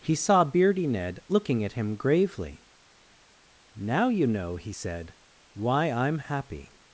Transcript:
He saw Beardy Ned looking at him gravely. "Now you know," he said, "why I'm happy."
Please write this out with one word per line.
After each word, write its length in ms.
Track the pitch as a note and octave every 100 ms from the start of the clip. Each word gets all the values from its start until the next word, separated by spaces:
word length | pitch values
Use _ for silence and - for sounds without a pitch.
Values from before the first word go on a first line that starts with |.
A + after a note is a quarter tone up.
He 120 | -
saw 280 | D#3+ - F#3+
Beardy 440 | D#3 F3 F#3+ F#3 D#3+
Ned 320 | G#2+ F2+ F#2 -
looking 340 | G3+ G3+ A#2
at 120 | G#2
him 220 | - G#2+ G#2+
gravely. 680 | C3 E3 F#3+ - D#2 C#2 _ _ _ _ _ _ _ _ _ _ _ A2
"Now 320 | G#2 C#3+ B3+
you 180 | G#3+ C3
know," 300 | G#2+ F2 F2
he 160 | G#2
said, 460 | G2 F#2+ E2+ E2 - _ _ _
"why 360 | G2+ A2+ C3+ D#3+
I'm 280 | A#2+ C3+ D#3
happy." 560 | C3+ C#3+ - D2 C#2 _ _